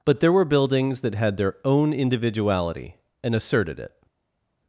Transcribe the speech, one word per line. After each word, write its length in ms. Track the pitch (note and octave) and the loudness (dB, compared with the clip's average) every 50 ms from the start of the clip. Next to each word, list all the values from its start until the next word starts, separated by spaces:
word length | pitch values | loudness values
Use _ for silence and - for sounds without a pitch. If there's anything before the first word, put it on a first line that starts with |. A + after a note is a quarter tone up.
| _ | _
But 140 | D3+ C#3 - | 0 0 2
there 120 | E3+ E3 | 2 4
were 140 | F3 G3 F#3 | 4 4 2
buildings 560 | C#3+ D3 C#3+ C3+ C3 C3+ C3 C3 C3+ C3 A#2+ | 4 2 2 2 2 2 0 0 0 -2 -4
that 140 | - A#2 G2+ | -4 -4 -2
had 220 | G#2 A2+ G#2+ G2 | 0 -2 -2 0
their 220 | F#2 G2+ G2 - - - | 0 -2 -2 -2 -2 0
own 280 | C3+ C3+ C#3+ D3+ D3+ | 2 2 2 2 0
individuality, 1040 | D3+ C#3+ C#3 B2+ B2+ A2+ A#2 A#2 G#2 A2 G#2 G#2 G2 F#2 F2 E2+ D#2+ C#2 B1 F2+ - _ _ _ _ _ | 0 0 0 0 0 0 0 -2 -2 0 0 0 0 0 -2 -4 -6 -8 -12 -16 -18 _ _ _ _ _
and 120 | - B2 A#2 | -4 -2 -2
asserted 440 | A2 - - - A#2 G2 E2 C#2+ B1 | -2 -2 0 0 0 0 -2 -6 -12
it. 220 | A1 - _ _ _ _ _ _ _ _ _ _ _ _ _ _ _ | -14 -16 _ _ _ _ _ _ _ _ _ _ _ _ _ _ _